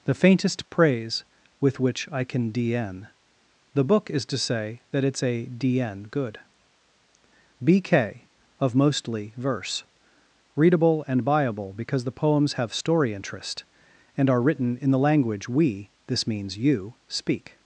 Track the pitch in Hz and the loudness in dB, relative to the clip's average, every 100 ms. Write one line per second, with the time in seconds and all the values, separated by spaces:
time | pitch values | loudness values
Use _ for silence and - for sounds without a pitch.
0 | - 127 180 185 190 - - - 160 120 | -2 4 6 6 2 -4 -6 2 4 2
1 | 113 - - _ _ _ 139 131 127 123 | -4 -8 -10 _ _ _ 0 2 -2 -2
2 | - 139 127 131 113 117 117 120 107 92 | -8 -6 -4 -2 -2 -2 -2 -2 -4 -10
3 | 110 _ _ _ _ _ _ 139 135 208 | -16 _ _ _ _ _ _ -2 2 0
4 | - 151 - 135 - 117 107 117 _ 143 | 0 -6 -4 -6 -4 -4 -4 -10 _ -2
5 | 135 131 131 120 123 120 131 127 117 98 | -2 -2 -2 -2 -6 -2 0 0 -2 -8
6 | 104 143 127 - - _ _ _ _ _ | -8 -6 -6 -10 -20 _ _ _ _ _
7 | _ _ _ _ _ _ 127 190 185 165 | _ _ _ _ _ _ 2 2 4 2
8 | 104 - _ _ _ _ 131 123 143 139 | 2 -8 _ _ _ _ 0 2 2 0
9 | - 110 107 113 135 110 - - - _ | -6 -8 -8 -8 -6 -6 -6 -10 -12 _
10 | _ _ _ _ _ - 165 175 165 156 | _ _ _ _ _ 2 4 6 4 2
11 | 139 127 120 151 135 104 98 98 117 139 | 0 0 2 2 0 -2 -8 -10 -4 -4
12 | 123 - 151 147 147 - 117 - - 165 | -4 -2 2 2 2 0 -4 -4 0 2
13 | 131 101 - 95 - - - _ _ _ | 0 -2 -10 -12 -12 -12 -14 _ _ _
14 | _ - 135 123 127 135 123 120 139 131 | _ 0 2 4 2 2 -2 0 0 2
15 | 143 151 117 104 107 127 160 98 107 _ | 4 4 2 -4 -2 0 0 0 -12 _
16 | - 127 - 107 98 98 135 120 98 - | -6 -4 -2 -4 -6 -2 0 0 -4 -16
17 | _ - - 123 - _ | _ -8 -4 -6 -8 _